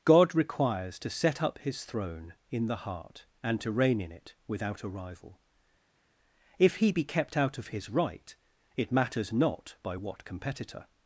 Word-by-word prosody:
God 170 +3 +10
requires 120 - +1
to - - -5
set 165 0 +2
up 155 - 0
his 140 -3 -4
throne 85 -6 -7 0.2
in 115 -2 -1
the 115 -3 -4
heart, - - -10 0.2
and 115 -1 0
to 110 - -2
reign 125 -1 +4
in 85 -3 -9
it 85 - -17
without 105 -1 -4
a 105 - -5
rival: 90 -2 -12 1.2
if 185 -1 +7
he 220 -1 +5
be 165 -5 0
kept 155 0 -1
out 135 -1 +2
of 120 - -8
his 105 -3 -7
right, - - -2 0.4
it - - -2
matters 120 -4 +1
not 115 - +1
by 90 - -5
what 95 +1 -9
competitor. 115 +10 -8
115 Hz, 175 wpm, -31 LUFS, 95-145 Hz, 1.2 s, God